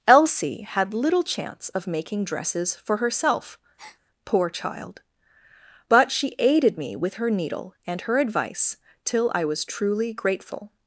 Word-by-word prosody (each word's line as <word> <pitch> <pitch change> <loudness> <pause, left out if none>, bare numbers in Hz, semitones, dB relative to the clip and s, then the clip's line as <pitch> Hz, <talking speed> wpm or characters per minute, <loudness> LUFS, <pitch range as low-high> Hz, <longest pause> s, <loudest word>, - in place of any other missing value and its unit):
Elsie 275 -2 +7
had 195 -1 -1
little 315 +11 +2
chance 355 - -5
of 190 0 -5
making 180 +5 -4
dresses 175 -1 -2
for 210 -1 -2
herself, 240 +7 0 0.7
poor 185 -5 +2
child; 170 - -8 0.9
but 245 +3 +8
she 265 +1 -2
aided 255 - +4
me 150 - -7
with 180 +3 -3
her 235 +1 -2
needle 185 -1 -4
and 175 +1 -5
her 235 +3 +1
advice 260 -6 0 0.3
till 235 0 +1
I 165 - +1
was 150 0 -2
truly 210 +3 -2
grateful. 205 -1 -4
215 Hz, 145 wpm, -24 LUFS, 185-240 Hz, 0.9 s, but